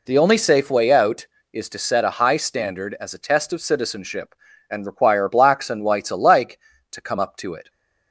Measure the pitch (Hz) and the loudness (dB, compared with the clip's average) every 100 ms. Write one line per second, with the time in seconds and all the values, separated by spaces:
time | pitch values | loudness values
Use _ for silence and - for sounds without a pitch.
0 | - 131 175 220 - 139 - 127 113 139 | 0 2 4 2 4 2 2 0 4 4
1 | 107 123 - _ _ 110 101 101 - 120 | 2 -2 -12 _ _ -14 -12 -10 -2 0
2 | 104 - 120 151 - 127 104 92 101 110 | 0 0 0 0 -4 -6 -6 -8 -10 -12
3 | 101 92 - 147 - 165 - 147 117 107 | -14 -14 -2 -2 -2 -10 -4 -2 -2 -8
4 | 90 101 - _ _ _ _ 104 98 - | -10 -12 -12 _ _ _ _ -10 -10 0
5 | 120 104 98 117 135 135 - 110 104 104 | 2 4 2 4 4 4 -4 -4 -2 -2
6 | - 95 143 160 160 - _ _ _ - | -4 0 4 4 2 -14 _ _ _ -18
7 | - 104 95 - 98 80 - _ _ _ | -10 -6 -6 -6 -12 -12 -16 _ _ _
8 | _ | _